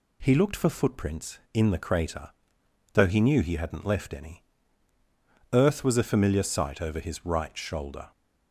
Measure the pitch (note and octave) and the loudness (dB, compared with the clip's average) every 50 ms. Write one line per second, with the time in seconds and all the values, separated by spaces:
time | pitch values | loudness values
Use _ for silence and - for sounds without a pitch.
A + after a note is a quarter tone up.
0 | _ _ _ _ - C3+ C3 D3 G3 G#3+ - - - E3 - - - C3 - - | _ _ _ _ 2 2 4 4 2 0 0 -2 -2 -2 0 0 -2 -2 -2 -4
1 | - D2+ D#2 D#2 - - - - _ _ _ A2+ A2 G#2+ F#2 F2 - - G2 E2+ | -8 -8 -8 -8 -10 -12 -16 -18 _ _ _ 2 2 4 2 0 -2 0 0 0
2 | E2 D#2+ - - D2 - _ _ _ _ _ _ _ _ _ _ _ _ _ G#2+ | 0 -2 -6 -12 -14 -16 _ _ _ _ _ _ _ _ _ _ _ _ _ 4
3 | G2+ F2+ F#2+ G#2+ G#2+ B2+ D3+ B2+ E2 F2 E2 D#2+ E2+ E2 - D2+ - G2 G#2 G2 | 4 4 4 4 4 4 4 2 2 0 -2 -4 -4 -8 -8 -8 -4 -2 -2 -2
4 | - - - C#2+ C#2+ D#2 D#2+ - _ _ _ _ _ _ _ _ _ _ _ _ | -4 -10 -14 -14 -14 -16 -18 -20 _ _ _ _ _ _ _ _ _ _ _ _
5 | _ _ _ _ _ _ _ _ _ _ - B2 C3+ D3 C#3+ - - C3+ A#2 A#2+ | _ _ _ _ _ _ _ _ _ _ 4 4 6 4 2 2 -2 0 2 2
6 | A2+ - - G#2+ G2+ G2+ G2 G2+ F#2+ - - - D#2 C#2+ C#2 - E2+ D#2+ D2+ D#2+ | 0 2 2 4 4 4 4 2 0 -2 -2 -2 -4 -4 -4 -6 -6 -6 -6 -6
7 | D#2+ - D#2 - _ F2 E2+ D#2+ D#2 D2+ _ - - - - D#2 D2 C#2+ C2+ D2 | -6 -8 -10 -8 _ -2 -2 -2 -2 -4 _ -12 -10 -8 -8 -6 -8 -8 -12 -14
8 | - - _ _ _ _ _ _ _ _ | -16 -18 _ _ _ _ _ _ _ _